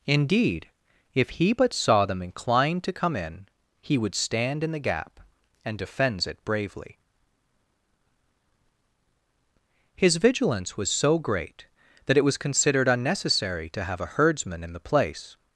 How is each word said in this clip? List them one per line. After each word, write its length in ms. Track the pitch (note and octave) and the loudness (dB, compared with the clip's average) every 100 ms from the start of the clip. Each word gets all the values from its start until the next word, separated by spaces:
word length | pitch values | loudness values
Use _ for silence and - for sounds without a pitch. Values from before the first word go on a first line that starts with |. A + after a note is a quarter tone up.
| - | 0
Indeed, 600 | C#3+ C#3+ G#3 F#3+ E2 - _ _ _ _ | 0 2 2 2 -2 -10 _ _ _ _
if 180 | C3+ B2 | -2 -2
he 220 | - F3 | 2 0
but 200 | A#3+ B3+ | 2 0
saw 320 | - - G#2+ | 0 2 4
them 160 | G2 F#2+ | 2 -2
inclined 640 | F2+ - - A#2+ D3 F3 | -8 -8 0 2 2 -2
to 100 | F3+ | -6
come 220 | F3+ F3 | -4 -2
in, 320 | B2 D#2+ F2 G2 _ _ _ | -2 -6 -10 -20 _ _ _
he 160 | - C#3 | -2 0
would 180 | G#2+ | 0
stand 480 | - - A2+ B2 D3+ | -2 -2 -2 -2 -2
in 80 | D#3+ | -4
the 80 | D#3 | -2
gap 400 | A2+ D#2+ - - - _ _ _ | -2 -2 -6 -16 -20 _ _ _
and 140 | A2+ G#2 | -8 -6
defends 500 | F#2+ - C3+ F#2+ F2 | -8 0 0 0 -6
it 160 | - | -6
bravely. 540 | - G#2+ G2+ - - - _ _ _ _ _ _ _ _ _ _ _ _ _ _ _ _ _ _ _ _ _ _ _ _ _ _ _ _ _ | -4 -2 -4 -8 -16 -20 _ _ _ _ _ _ _ _ _ _ _ _ _ _ _ _ _ _ _ _ _ _ _ _ _ _ _ _ _
His 220 | - F#3 E3+ | 2 2 6
vigilance 600 | A#3 B3+ A3 G#2 F2+ - | 4 4 0 -2 -4 -6
was 120 | G2 | -4
so 300 | - D3 E3 | 2 2 2
great 480 | C#3+ F#2+ D2+ - - _ _ _ - | 0 -2 -4 -14 -20 _ _ _ 2
that 100 | C#3 | 4
it 60 | |
was 140 | C#3 - | 4 0
considered 500 | C#3+ C3+ D3+ C#3 C3 | -2 0 2 2 2
unnecessary 840 | B2 B2+ - D#3+ - G2 E2+ E2 | 2 0 -4 -4 -4 -4 -6 -8
to 140 | - | -8
have 180 | F#2 F2+ | -6 -6
a 60 | F2 | -4
herdsman 560 | - D#3 D3+ G2 E2 | 2 2 2 -6 -8
in 100 | E2+ | -10
the 60 | E2+ | -12
place. 580 | - D3 F#2 - - - _ | 0 2 2 -4 -16 -20 _